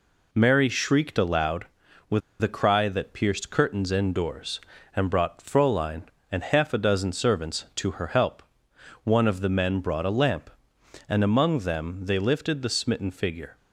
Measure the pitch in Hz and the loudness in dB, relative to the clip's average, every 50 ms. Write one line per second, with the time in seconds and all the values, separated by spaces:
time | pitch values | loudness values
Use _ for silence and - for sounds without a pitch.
0 | _ _ _ _ _ _ _ 107 110 123 135 139 139 123 - - - - 139 143 | _ _ _ _ _ _ _ 4 4 6 6 4 4 2 0 -4 0 2 2 2
1 | 156 - - - 95 87 85 80 80 78 82 87 - - _ _ _ _ - - | 2 0 0 0 0 2 2 0 0 0 -2 -6 -8 -14 _ _ _ _ -20 -20
2 | _ _ 107 107 - _ _ - 110 104 - - - 104 101 104 107 104 92 98 | _ _ -2 -2 -2 _ _ -4 -4 -4 -2 0 2 4 4 4 2 0 -2 -4
3 | - - _ - 110 104 95 - - - - - 147 - - 101 98 90 95 95 | -6 -6 _ 0 0 0 0 -2 -6 -4 0 0 0 0 0 -4 -2 0 0 0
4 | 98 95 87 90 87 78 - - - - - - - - - - - _ - 101 | 0 0 0 -2 -2 -4 -6 -10 -12 -12 -12 -12 -14 -20 -20 -20 -20 _ -2 -2
5 | 98 92 92 90 85 85 - - - - - 139 143 135 113 85 78 78 80 80 | 0 2 2 0 0 0 -4 -14 -18 0 2 2 4 4 2 0 -2 -4 -6 -10
6 | 85 - _ _ _ _ 98 90 - - - 147 151 - - 110 101 107 101 95 | -12 -16 _ _ _ _ -6 -6 -2 0 0 0 2 0 -2 0 2 2 0 2
7 | 98 95 85 - - 123 107 82 82 80 - - - _ _ - - 98 - - | 0 -4 -4 0 0 0 0 0 -2 -8 -8 -10 -12 _ _ -6 -4 -4 -4 -4
8 | - - - 127 113 82 - - _ _ _ _ _ _ _ _ - - - _ | -8 -2 0 0 0 0 -4 -12 _ _ _ _ _ _ _ _ -20 -20 -20 _
9 | _ 110 110 117 113 110 95 92 98 95 95 95 92 92 95 98 90 90 78 78 | _ 2 4 4 4 2 0 0 -2 0 2 2 2 2 0 -2 -2 -2 -2 -2
10 | 82 95 104 120 143 139 95 78 - - - _ _ _ _ _ _ _ - - | -2 -2 0 0 0 0 0 -4 -8 -14 -20 _ _ _ _ _ _ _ -20 -20
11 | - - 104 104 104 101 107 127 151 170 160 131 92 90 82 80 80 85 87 98 | -8 -2 0 2 2 4 4 4 2 2 0 0 -2 -2 -4 -4 -4 -6 -8 -8
12 | 92 92 98 95 98 117 147 147 - - 156 139 127 113 - - - 123 110 - | -4 -2 -2 0 2 0 -2 -2 -2 -6 -6 -4 -4 -4 -4 -2 -2 -2 -2 -2
13 | 98 95 - - - 92 80 82 76 - - _ _ _ | -4 -6 -4 -4 -4 -4 -4 -8 -14 -14 -16 _ _ _